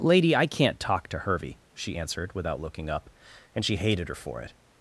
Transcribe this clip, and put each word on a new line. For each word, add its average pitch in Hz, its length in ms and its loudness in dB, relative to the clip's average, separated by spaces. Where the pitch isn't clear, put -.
"Lady, 165 320 6
I 139 120 4
can't - 320 2
talk - 300 0
to 82 100 -6
Hervey." 76 380 -2
She - 240 -8
answered 82 380 -6
without 82 280 -4
looking 78 280 -8
up, 76 220 -6
and 113 100 -2
she 107 120 0
hated 92 320 0
her - 60 -8
for 58 280 -10
it. - 120 -16